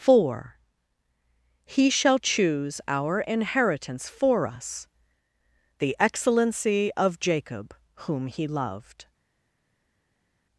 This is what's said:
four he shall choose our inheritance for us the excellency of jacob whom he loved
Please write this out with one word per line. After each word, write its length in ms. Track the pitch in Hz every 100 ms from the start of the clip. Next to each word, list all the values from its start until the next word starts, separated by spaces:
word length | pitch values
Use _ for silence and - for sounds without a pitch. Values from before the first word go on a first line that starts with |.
four 540 | - 254 151 120 - _ _ _ _ _ _ _ _ _ _ _
he 280 | _ - 269
shall 260 | - 285 262
choose 640 | - - 180 143 143 - -
our 320 | 139 147 185
inheritance 880 | - 226 208 269 233 147 - 123 -
for 400 | - 269 233 120
us 400 | 120 - - - _ _ _ _ _ _ _ _ _
the 140 | 143 -
excellency 920 | 208 - 262 233 233 - 220 202 202 -
of 220 | 190 170
jacob 560 | 180 156 - 110 107 - _ - -
whom 220 | 139 131
he 180 | - 156
loved 600 | 151 123 95 - - - _ _ _ _ _ _ _ _ _ _ _ _ _ _